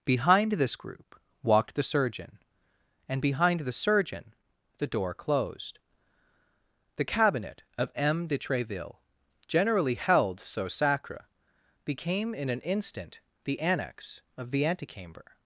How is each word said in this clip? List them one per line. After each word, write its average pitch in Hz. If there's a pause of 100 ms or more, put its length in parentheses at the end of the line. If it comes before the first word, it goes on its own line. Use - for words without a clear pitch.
Behind 180
this 147
group - (240)
walked 110
the 143
surgeon; - (680)
and 135
behind 156
the 131
surgeon 190 (460)
the 147
door 95
closed. - (1160)
The 143
cabinet 143 (140)
of 127
M. 156
de 151
Tréville, 110 (500)
generally 175
held 113
so -
sacre, - (580)
became 190
in 139
an 123
instant 175 (240)
the 139
annex 151 (160)
of 120
the 139
antechamber. 104